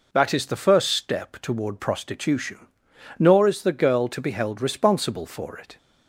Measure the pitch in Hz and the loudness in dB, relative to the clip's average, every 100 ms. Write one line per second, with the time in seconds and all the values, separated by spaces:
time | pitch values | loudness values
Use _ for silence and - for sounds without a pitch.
0 | _ 135 135 147 - 117 - 196 - - | _ 0 2 0 -4 0 4 4 2 -4
1 | - 92 - - - 113 107 101 - 95 | -4 -8 -8 -12 -6 -4 -6 -6 -4 -4
2 | - 104 - 139 - - - _ _ _ | -6 -8 -4 -4 -6 -14 -20 _ _ _
3 | - - 160 196 208 190 190 147 147 123 | -20 2 6 6 4 2 -4 2 2 2
4 | 123 - 135 107 107 104 127 - 214 196 | -2 -4 -6 -4 -6 -4 -6 2 2 2
5 | - 95 82 - 80 - - - _ _ | -4 -8 -10 -10 -12 -12 -20 -20 _ _